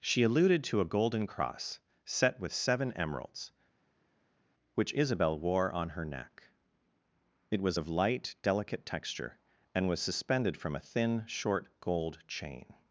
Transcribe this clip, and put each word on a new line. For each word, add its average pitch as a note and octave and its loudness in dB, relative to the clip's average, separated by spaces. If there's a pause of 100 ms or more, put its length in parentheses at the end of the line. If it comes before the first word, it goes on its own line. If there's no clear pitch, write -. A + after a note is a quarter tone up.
She - 2
alluded D#3+ 4
to G#2+ 2
a F2+ 4
golden G#2+ 2
cross, - -6 (240)
set - 2
with F2+ -6
seven B2+ 0
emeralds, D2 -6 (1200)
which G#2+ 0
Isabel F2+ 2
wore F#2 2
on E2+ -2
her D#2+ -6
neck. C2+ -10 (1040)
It G2+ 0
was F2+ 2
of D#2+ -2
light, F#2+ 0
delicate G2+ 0
texture, - -8 (380)
and F#2 2
was F2 0
suspended A#2 -2
from D2+ -4
a C#2 -6
thin, A#2 0
short, - -2 (120)
gold E2 -2
chain. - -12 (160)